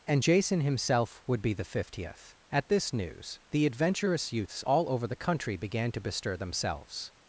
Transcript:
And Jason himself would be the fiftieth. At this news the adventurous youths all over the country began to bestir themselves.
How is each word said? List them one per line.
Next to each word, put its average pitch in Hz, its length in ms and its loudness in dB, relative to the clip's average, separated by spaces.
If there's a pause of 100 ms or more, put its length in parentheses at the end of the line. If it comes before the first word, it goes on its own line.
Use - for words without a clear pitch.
And 143 160 4
Jason 180 400 4
himself 131 640 0
would 123 140 0
be 107 120 2
the 95 120 -4
fiftieth. - 720 -6 (160)
At 143 180 2
this 202 260 0
news - 460 -6 (100)
the 151 160 2
adventurous 165 680 0
youths 110 340 -4
all 156 240 4
over 120 180 0
the 101 80 -4
country 147 400 -2
began 113 380 -2
to 107 80 -4
bestir 98 340 -4
themselves. 87 800 -6 (160)